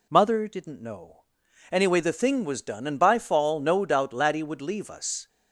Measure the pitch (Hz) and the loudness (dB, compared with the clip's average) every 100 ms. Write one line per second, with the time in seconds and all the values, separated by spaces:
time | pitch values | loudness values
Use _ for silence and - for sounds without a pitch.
0 | _ 160 208 226 214 190 165 139 117 98 | _ 4 4 0 -4 -10 -12 -14 -12 -12
1 | 82 - _ _ _ _ - 180 190 180 | -16 -20 _ _ _ _ -2 2 4 4
2 | 165 - 254 277 165 127 - 107 143 139 | 2 0 0 0 -2 -6 -6 -8 -6 4
3 | 180 233 - 160 151 156 143 190 185 139 | 4 4 2 2 2 0 0 0 2 0
4 | 135 120 151 156 151 156 143 208 - 87 | 0 0 0 0 -6 -8 -6 -8 -10 -10
5 | - - - _ _ | -8 -8 -12 _ _